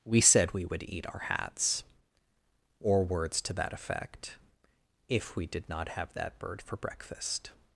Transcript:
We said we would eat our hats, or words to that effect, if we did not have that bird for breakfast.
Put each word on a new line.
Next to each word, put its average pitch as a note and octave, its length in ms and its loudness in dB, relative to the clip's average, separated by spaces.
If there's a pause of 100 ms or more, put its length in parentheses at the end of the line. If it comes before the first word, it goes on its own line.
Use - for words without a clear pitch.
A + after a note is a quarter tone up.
We A#2 160 6
said G#2 340 8
we F#2 120 -2
would - 180 -6
eat - 240 -8
our - 220 -8
hats, - 540 -2 (960)
or G2 240 4
words F2 380 0
to - 120 -6
that - 180 -2
effect, - 680 -8 (720)
if - 280 -2
we E2+ 100 -2
did - 240 -8
not E2 200 -6
have - 240 -6
that - 260 -8
bird F2+ 220 -8
for - 140 -8
breakfast. - 760 -8 (240)